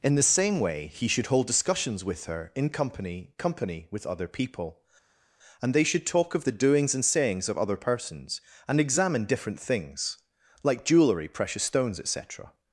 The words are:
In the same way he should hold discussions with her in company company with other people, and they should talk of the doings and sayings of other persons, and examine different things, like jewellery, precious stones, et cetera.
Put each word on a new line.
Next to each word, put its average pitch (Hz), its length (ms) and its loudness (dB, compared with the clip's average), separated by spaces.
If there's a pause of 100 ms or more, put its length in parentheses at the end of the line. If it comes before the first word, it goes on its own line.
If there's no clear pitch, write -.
In 143 120 6
the 143 80 4
same 196 360 2
way 78 280 -2
he 110 240 -4
should 117 160 0
hold 131 220 2
discussions 120 580 -2
with 92 200 -4
her 82 300 -8
in 139 140 0
company 95 680 -6
company 87 540 -4
with 104 160 -8
other 87 220 -6
people, 95 500 -6 (800)
and 127 140 0
they 156 80 6
should 160 240 0
talk 175 260 2
of 156 120 -2
the 131 80 0
doings 139 420 4
and 131 100 -2
sayings 110 440 0
of 104 100 -2
other 101 180 0
persons, 82 640 -6 (280)
and 143 100 4
examine 151 460 2
different 107 340 -2
things, 82 600 -4 (440)
like 127 220 0
jewellery, 120 420 6
precious - 380 -4
stones, 120 340 0
et - 80 -8
cetera. - 460 -8 (200)